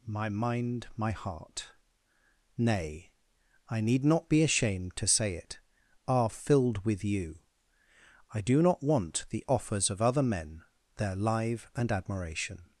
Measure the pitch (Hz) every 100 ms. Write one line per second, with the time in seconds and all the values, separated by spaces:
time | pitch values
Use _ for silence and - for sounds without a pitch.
0 | - 107 107 101 120 120 120 120 - -
1 | 110 104 101 82 - - - _ _ _
2 | _ _ _ _ _ - 117 104 78 78
3 | - _ _ _ _ _ - 113 110 131
4 | 143 160 - 151 156 - 117 92 90 -
5 | 101 - 110 82 - - _ _ _ _
6 | - 127 113 - - 143 123 104 104 101
7 | 104 101 82 78 _ _ _ _ _ _
8 | - - _ 107 101 135 175 175 139 143
9 | 82 - - - - 120 - 104 - 98
10 | 117 135 131 95 78 80 _ _ _ -
11 | 104 95 110 113 113 117 - - 120 101
12 | - 98 85 78 - 92 85 _